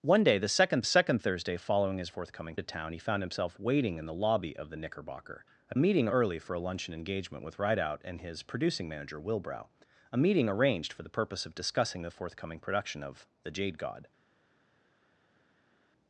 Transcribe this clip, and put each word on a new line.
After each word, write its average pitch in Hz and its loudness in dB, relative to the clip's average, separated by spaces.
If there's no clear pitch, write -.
One 190 6
day 117 8
the 101 2
second 165 4
second 160 4
Thursday 90 0
following 98 2
his 87 -6
forthcoming 82 -10
to 82 -6
Town 80 -6
he 82 -10
found 101 -2
himself 90 -4
waiting 117 0
in 78 -8
the 80 -6
lobby 98 0
of 76 -10
the 80 -8
Knickerbocker, 76 -12
a - -10
meeting 160 4
early 107 2
for - -6
a 87 -2
luncheon 90 -6
engagement 87 -6
with 80 -10
Rideout 95 0
and 87 -8
his 85 -10
producing 123 -2
manager, 76 -8
Wilbrow: 78 -6
a 120 0
meeting 160 4
arranged 101 0
for - -14
the 85 -14
purpose - -4
of 82 -14
discussing 92 -2
the 85 -8
forthcoming 82 -10
production 95 -2
of 69 -12
"The - -10
Jade 92 -4
God." - -8